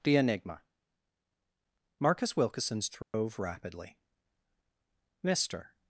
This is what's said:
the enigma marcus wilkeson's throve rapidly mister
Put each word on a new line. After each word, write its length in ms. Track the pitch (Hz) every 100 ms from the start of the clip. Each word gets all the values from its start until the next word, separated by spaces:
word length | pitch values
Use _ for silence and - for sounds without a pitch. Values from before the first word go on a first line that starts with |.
the 120 | 151
enigma 460 | 143 127 104 90 80 _ _ _ _ _ _ _ _ _ _ _ _ _ _
marcus 360 | 147 175 240
wilkeson's 540 | - 117 - - 110 104
throve 500 | - - 110 110 -
rapidly 640 | 92 85 90 85 90 _ _ _ _ _ _ _ _ _ _ _ _ _
mister 520 | 180 185 - 87 - _